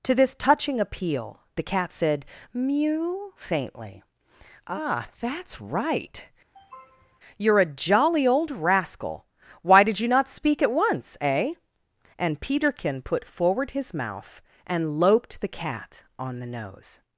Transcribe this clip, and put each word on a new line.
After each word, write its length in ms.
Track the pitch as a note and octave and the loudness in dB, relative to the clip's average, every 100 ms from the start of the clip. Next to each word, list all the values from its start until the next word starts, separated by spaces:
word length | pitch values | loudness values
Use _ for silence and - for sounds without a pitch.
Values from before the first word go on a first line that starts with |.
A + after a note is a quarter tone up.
To 120 | - | 2
this 180 | B3+ C4 | 4 4
touching 460 | - - D4 - B3+ | 2 2 2 2 -2
appeal 640 | G3+ - F3 C3+ G#2+ - _ | -4 -4 -4 -4 -6 -14 _
the 60 | - | -10
cat 320 | D#3 G3 F3+ | -4 -4 -4
said 320 | - D#3+ D3 - - - | -2 0 0 -6 -20 -10
"mew" 840 | A#3+ C4 C#4+ D4+ D#4 E4 F#4+ G4+ | -4 -2 0 0 0 -4 -6 -10
faintly. 640 | _ - D#3+ B2 - G#2+ G2 _ _ _ _ - - | _ -4 -4 -4 -10 -16 -16 _ _ _ _ -20 -20
"Ah, 420 | - D4 D#4 B2+ - _ | -8 -6 -4 -4 -6 _
that's 420 | A#3+ D#4 F4+ - | -6 -6 -8 -10
right! 640 | G2+ D3+ D4 C4 - - - _ _ - _ - - _ _ _ - _ | -6 -4 -2 -4 -6 -14 -14 _ _ -20 _ -20 -20 _ _ _ -20 _
You're 220 | G#3+ G#3 | 4 4
a 160 | E3+ | 4
jolly 500 | C#3 D#3+ G#3 D4+ E4 | 0 2 4 4 4
old 240 | B3+ C4 E4 | 4 2 0
rascal! 800 | A#3 D#3+ F#3+ F3 - F2+ D#2 _ _ - - | -2 2 2 0 -8 -8 -10 _ _ -20 -10
Why 220 | E3+ F#3+ | 8 8
did 160 | G#3 G#3+ | 8 0
you 80 | A#3 | 2
not 220 | B3+ C4 | 2 2
speak 340 | - D4 D4 | 0 0 2
at 80 | B3+ | 2
once, 460 | C4+ G#4+ D#3 - - | 2 2 0 -6 -4
eh?" 360 | C#3+ C3+ A#3+ F4 _ _ _ _ _ - | 0 0 -2 -6 _ _ _ _ _ -4
and 220 | F3 D3 | -4 -4
Peterkin 600 | - C#4 - - D#3 C3+ | -4 0 0 0 -6 -6
put 260 | - - - | -4 -4 -4
forward 440 | - F3 G3 C4+ | 0 0 0 -4
his 220 | C#4 C4 | -6 -6
mouth 480 | D#3 A2+ G2 - - _ _ | -6 -6 -8 -14 -20 _ _
and 360 | - E3+ D#3+ D3+ | -6 -4 -2 2
loped 400 | F3+ G#3+ - - | 4 4 0 -8
the 100 | F#3+ | -8
cat 540 | - D#3+ A2+ - - _ - | -8 -8 -8 -12 -20 _ -12
on 220 | C3 B2 | -10 -8
the 80 | B2 | -10
nose! 540 | A#2+ G#2 G2 - - _ | -10 -10 -10 -10 -12 _